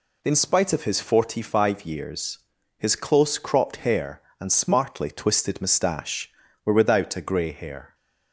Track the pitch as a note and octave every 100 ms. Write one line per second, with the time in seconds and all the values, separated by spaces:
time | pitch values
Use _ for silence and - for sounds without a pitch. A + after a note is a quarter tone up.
0 | _ _ D#3 D3 - F#3 F#3+ D3+ - G2
1 | - A2+ A2+ A#2 A2 G#2+ G#2 G2+ E2 D2+
2 | C#2 D#2 - - _ _ _ _ A2+ -
3 | - D3 D3 - - C#3 - - B2+ G2+
4 | C#2 - _ _ F#2+ - - B2 C3+ -
5 | - - G#2+ - - - F#2+ - F2+ D#2+
6 | - - - _ _ _ - G#2+ A2 G#2+
7 | F2 F#2+ - F#2 E2 D2 D#2+ C#2 - _
8 | _ _ _